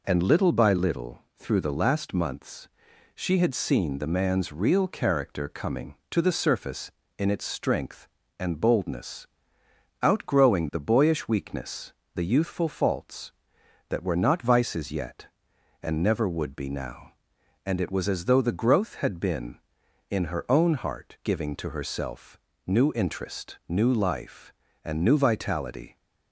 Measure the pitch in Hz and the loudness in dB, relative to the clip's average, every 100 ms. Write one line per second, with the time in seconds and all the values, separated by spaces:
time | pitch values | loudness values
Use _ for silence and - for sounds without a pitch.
0 | - 90 92 160 131 117 110 92 87 69 | 2 2 4 4 4 4 4 4 2 0
1 | 60 58 _ _ - 104 78 71 104 147 | -6 -12 _ _ 0 0 2 0 0 0
2 | - 92 80 64 - - - _ _ - | -2 -2 -2 -4 -12 -18 -20 _ _ -20
3 | _ - - 185 170 131 - 131 80 69 | _ -8 0 2 2 0 0 2 2 -2
4 | 73 87 95 95 90 76 110 190 185 - | 0 0 2 2 0 0 2 2 0 -2
5 | 110 78 69 - 73 - 90 64 - - | 0 0 -2 -6 -6 -6 -6 -4 -8 -14
6 | _ - 170 - 160 123 - - - _ | _ 0 0 0 0 0 -2 -10 -12 _
7 | _ - 98 101 - - - 104 67 - | _ -2 -2 -2 -4 -6 -2 -2 -2 -10
8 | - _ _ - 90 80 113 113 85 62 | -20 _ _ -8 -6 0 2 2 0 -8
9 | - - - _ _ _ _ _ _ _ | -10 -16 -18 _ _ _ _ _ _ _
10 | 135 208 - 139 135 95 78 82 73 120 | 0 0 2 6 6 6 0 -2 2 4
11 | 151 156 - 107 - 67 - - - _ | 4 0 0 -2 -2 -10 -8 -14 -14 _
12 | _ - 87 127 170 - 165 - 127 69 | _ -4 0 0 0 -2 -4 0 0 0
13 | - - - _ _ _ _ _ _ 82 | -8 -16 -16 _ _ _ _ _ _ -4
14 | 90 87 110 175 117 123 120 85 73 76 | 0 2 2 2 2 2 2 -4 -6 -6
15 | 64 - - _ _ _ _ _ - 78 | -6 -12 -20 _ _ _ _ _ -4 0
16 | 92 110 101 82 71 69 69 69 65 62 | 0 2 0 -2 -4 -4 -6 -4 -6 -12
17 | - _ _ _ _ _ 98 90 87 95 | -20 _ _ _ _ _ -6 -2 -2 -2
18 | 92 92 95 131 120 87 113 156 220 - | 0 -2 4 4 2 0 4 4 2 -4
19 | 131 87 95 73 60 - _ _ _ _ | -4 -2 -2 -2 -6 -12 _ _ _ _
20 | _ 98 82 85 - 139 175 147 78 58 | _ -2 -2 -4 0 2 2 0 -4 -6
21 | - - - 82 76 73 85 73 71 - | -14 -8 -4 -2 -2 -4 -6 -6 -6 -4
22 | 67 60 - - _ _ - 101 143 120 | -6 -8 -18 -20 _ _ 0 2 2 2
23 | 90 - - - - - - 90 120 120 | -2 -2 -10 -12 -14 -20 -4 0 2 2
24 | 95 69 57 - - _ _ _ - 80 | 0 -2 -8 -18 -20 _ _ _ -6 0
25 | 92 143 131 110 - 80 65 64 58 _ | 4 4 4 2 -2 -2 -4 -10 -14 _
26 | _ _ _ | _ _ _